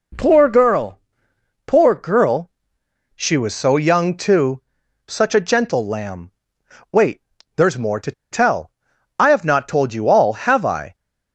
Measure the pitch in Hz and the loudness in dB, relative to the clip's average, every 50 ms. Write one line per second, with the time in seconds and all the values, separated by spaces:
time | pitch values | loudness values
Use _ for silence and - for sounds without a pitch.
0 | _ _ - - - 311 320 302 294 269 214 247 254 240 208 151 113 95 92 _ | _ _ -10 -2 0 4 4 4 4 4 4 2 4 4 2 0 -4 -6 -12 _
1 | _ _ _ _ _ _ _ _ _ _ _ _ _ - - 311 339 262 190 139 | _ _ _ _ _ _ _ _ _ _ _ _ _ 0 2 4 4 4 2 0
2 | - 160 190 247 208 131 117 151 170 _ _ _ _ _ _ _ _ _ _ _ | -4 -2 0 2 2 2 0 -4 -6 _ _ _ _ _ _ _ _ _ _ _
3 | _ _ _ _ - - 165 139 117 107 - - - 135 135 151 151 156 170 175 | _ _ _ _ -4 -2 -2 -2 -2 -4 -6 -2 0 0 0 2 2 0 0 0
4 | 170 180 175 180 - - 196 175 139 131 131 131 _ _ _ _ _ _ _ _ | 0 -2 -4 -4 0 0 2 2 2 0 -4 -6 _ _ _ _ _ _ _ _
5 | _ - - - 220 214 - 214 170 - 240 233 240 233 - 127 110 101 107 107 | _ -18 -4 -4 -2 0 0 -2 0 0 -2 -2 -2 -2 -4 -6 -4 -6 -8 -8
6 | 107 101 92 90 87 90 _ _ _ _ _ _ _ _ _ - _ _ - 214 | -8 -10 -12 -12 -16 -20 _ _ _ _ _ _ _ _ _ -20 _ _ 0 0
7 | 214 139 - _ _ _ _ _ _ _ _ - 165 185 127 123 117 107 104 107 | 0 0 -2 _ _ _ _ _ _ _ _ 0 0 0 0 -4 -6 -4 -6 -6
8 | - 143 - _ _ _ - - 240 233 135 87 78 _ _ _ _ _ _ _ | -6 -10 -12 _ _ _ -2 0 0 0 0 -4 -8 _ _ _ _ _ _ _
9 | _ _ _ - - 285 302 226 170 156 143 139 - - - 147 135 123 107 110 | _ _ _ 0 2 2 2 2 2 0 0 0 -2 -2 -2 -2 -2 -2 -4 -2
10 | 107 120 190 226 143 107 113 - - - 262 254 175 110 87 76 76 80 _ _ | 0 2 4 4 2 0 -2 -4 -2 0 0 0 0 -2 -4 -4 -8 -14 _ _
11 | _ _ _ _ _ _ | _ _ _ _ _ _